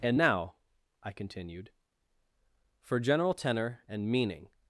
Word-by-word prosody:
"And 120 0 +3
now," - - +4 0.5
I 100 - -8
continued, 95 -2 -11 1.1
"for 125 - -1
general 150 +9 +3
tenor 120 -4 -2
and 105 0 -4
meaning." 115 -10 0
115 Hz, 115 wpm, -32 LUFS, 100-125 Hz, 1.1 s, now